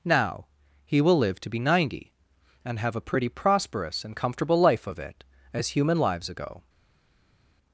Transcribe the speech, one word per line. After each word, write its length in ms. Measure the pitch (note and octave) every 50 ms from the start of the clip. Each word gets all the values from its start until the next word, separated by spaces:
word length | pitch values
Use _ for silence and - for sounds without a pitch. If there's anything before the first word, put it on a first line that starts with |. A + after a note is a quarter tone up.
| _
Now 440 | E3+ D#3+ C#3 A2+ F2+ - G2 - _ _ _ _ _ _ _ _
he 140 | _ D#3 C#3+
will 180 | D3 E3+ F#3
live 220 | D#3 A#2 G2 F#2+ -
to 80 | - G#2+
be 100 | A2 A2+
ninety, 520 | B2 C#3 E3+ F#3 E3 A#2 - - - _ _ _ _ _ _ _ _ _ _ _ _
and 140 | B2 A#2 G#2+
have 160 | A2 A#2 G#2+
a 120 | A2+ -
pretty 220 | - - C3+ B2 A#2+
prosperous 760 | - - - G3 G3 G3 - - - G#2+ F2 D2+ - - -
and 120 | A2+ A2
comfortable 440 | - - B2 B2+ - D#3+ D3 E3+ E3+
life 280 | F3+ E3 B2 - -
of 100 | G2+ F2+
it, 260 | E2 C#2+ C#2+ - _ - _ _ _ _ - -
as 160 | A#2+ A#2+ -
human 300 | - C#3+ C#3+ D#3 E3+ E3
lives 280 | C#3 G2 F2+ E2+ D#2
ago." 360 | - F2+ - - - - - _ _ _ _ _ _ _ _ _ _ _ _ _ _ _ _ _ _ _ _ _ _